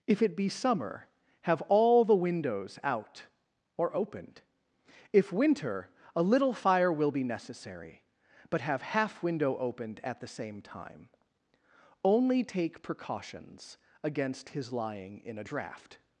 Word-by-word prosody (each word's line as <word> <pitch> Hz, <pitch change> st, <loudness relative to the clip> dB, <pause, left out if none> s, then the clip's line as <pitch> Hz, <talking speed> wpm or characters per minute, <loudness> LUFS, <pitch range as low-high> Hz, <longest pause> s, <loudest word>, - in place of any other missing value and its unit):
If 215 Hz, -2 st, +3 dB
it 225 Hz, -, +3 dB
be 195 Hz, -1 st, 0 dB
summer, 245 Hz, +6 st, -2 dB, 0.3 s
have 165 Hz, -3 st, +1 dB
all 230 Hz, +4 st, +7 dB
the 220 Hz, -1 st, +7 dB
windows 170 Hz, -, -2 dB
out -, -, -4 dB, 0.5 s
or -, -, -1 dB
opened; -, -, -6 dB, 0.7 s
if 195 Hz, -1 st, +6 dB
winter, 185 Hz, -, +1 dB, 0.3 s
a 165 Hz, -, +3 dB
little 255 Hz, +8 st, +4 dB
fire 185 Hz, -4 st, +4 dB
will 150 Hz, -2 st, +1 dB
be 140 Hz, -2 st, -2 dB
necessary, 110 Hz, -8 st, -9 dB, 0.5 s
but -, -, -1 dB
have -, -, -2 dB
half 215 Hz, -2 st, -1 dB
window 155 Hz, -6 st, 0 dB
opened 120 Hz, -4 st, -6 dB
at -, -, -6 dB
the -, -, -12 dB
same 105 Hz, -2 st, -10 dB
time; -, -, -16 dB, 0.9 s
only 250 Hz, +6 st, +4 dB
take 175 Hz, -7 st, -4 dB
precautions -, -, -10 dB, 0.3 s
against 135 Hz, -3 st, -4 dB
his 130 Hz, -4 st, -8 dB
lying 105 Hz, -4 st, -7 dB
in 115 Hz, -, -11 dB
a 105 Hz, -, -9 dB
draught. 105 Hz, -, -9 dB
165 Hz, 135 wpm, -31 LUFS, -, 0.9 s, all